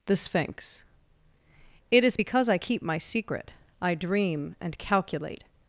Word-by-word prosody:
THE 195 - +4
SPHINX. 185 - -1 1.1
"It 245 +1 +9
is 250 -2 +4
because 240 +2 +2
I 185 - +4
keep 230 +4 -3
my 160 -1 -2
secret; 225 +5 -3 0.3
I 180 -1 +1
dream 175 -4 -2
and 170 -2 -8
calculate. 195 -2 -2
195 Hz, 135 wpm, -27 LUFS, 170-225 Hz, 1.1 s, It